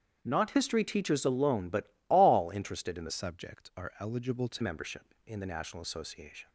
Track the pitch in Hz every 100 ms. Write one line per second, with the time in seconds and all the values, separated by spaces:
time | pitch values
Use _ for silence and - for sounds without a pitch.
0 | _ _ 117 151 208 285 - 226 208 208
1 | 185 147 139 127 143 113 90 101 - _
2 | _ 180 190 113 85 101 98 92 - 87
3 | 80 - 92 82 82 - - - 90 -
4 | 107 120 123 123 123 - 107 76 - -
5 | _ _ - 110 95 82 80 85 82 82
6 | 76 - 76 - -